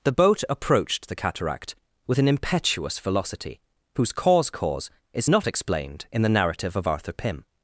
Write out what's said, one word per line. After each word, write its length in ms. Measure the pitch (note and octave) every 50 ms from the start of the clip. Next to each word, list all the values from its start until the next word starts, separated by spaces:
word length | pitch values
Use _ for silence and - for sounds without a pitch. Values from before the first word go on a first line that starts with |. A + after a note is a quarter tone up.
| _
The 80 | C#3+
boat 320 | B2 - F3+ G3 G#3 - - -
approached 600 | - - - - D3+ G#2+ E2 - - - - -
the 60 | F#2+
cataract 600 | - - F2 - - F2 D#2 C#2 - - - - _ _ _ _ _ _
with 100 | - B2+
an 100 | C3 C3+
impetuous 720 | C#3 C#3+ C#3 - - F#3 E3+ - - - - D2+ C#2 -
velocity 640 | - - G2 F#2+ G2 F#2+ - - - - C#2 - _ _ _ _ _ _ _ _
whose 140 | - A#2+ -
cause 380 | - - - F#3 F3+ F3 D#3 -
cause 400 | - - F#2+ D#2 C#2 C#2 - - _ _ _ _ _
is 160 | A#2+ -
not 180 | - F3+ G#3+ -
explained 600 | - - - - - F2+ D#2 C#2 C#2 C#2+ - - _
in 120 | - A2+
the 80 | A2 A2
narrative 480 | A2 G#2+ F#2 E2+ D#2+ - - F2+ E2+
of 100 | G2+ E2+
Arthur 240 | F2 D2+ D2 - -
Pym. 320 | - - - A#2 E2+ C#2 - _ _ _